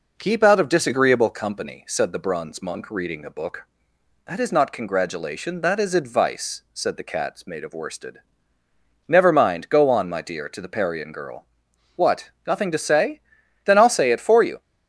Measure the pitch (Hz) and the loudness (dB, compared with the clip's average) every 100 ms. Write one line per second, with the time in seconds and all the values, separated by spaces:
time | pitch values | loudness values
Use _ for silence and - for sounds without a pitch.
0 | _ _ 180 220 214 202 147 170 151 127 | _ _ -2 4 6 6 4 2 2 4
1 | 131 123 110 - 104 101 71 64 - - | 4 6 4 0 -6 -6 -12 -14 -10 -4
2 | 101 90 95 87 80 - 92 92 - 104 | -2 -2 -4 -4 -4 -10 -10 -10 -8 -6
3 | 87 78 71 73 80 - - _ _ _ | -6 -8 -12 -10 -10 -10 -20 _ _ _
4 | _ _ - 185 240 165 135 - 107 95 | _ _ -14 -8 -2 0 0 -2 -4 -2
5 | 92 87 78 78 - 180 170 208 202 175 | -2 -4 -8 -8 -10 -4 -4 -2 0 -2
6 | 131 117 80 58 - - _ - 110 85 | 0 0 0 -2 -10 -12 _ -6 -6 -6
7 | - 85 69 - - 80 78 80 76 - | -8 -6 -6 -10 -14 -14 -12 -10 -12 -12
8 | 65 - _ _ _ _ _ _ _ _ | -16 -18 _ _ _ _ _ _ _ _
9 | - 170 180 151 110 85 - 151 143 117 | 2 4 6 4 2 0 0 2 4 2
10 | 90 82 73 80 71 - 90 113 92 82 | -2 -6 -8 -10 -10 -12 -8 -4 -4 -4
11 | 76 78 67 60 _ _ _ _ _ - | -10 -12 -12 -14 _ _ _ _ _ 0
12 | 165 92 - _ - 180 196 156 - 151 | 0 0 -6 _ -6 -4 -2 -4 0 0
13 | 233 302 _ _ _ _ - 202 240 - | 0 -6 _ _ _ _ 2 6 6 4
14 | 131 113 - 233 147 67 _ _ | 0 0 4 4 4 -4 _ _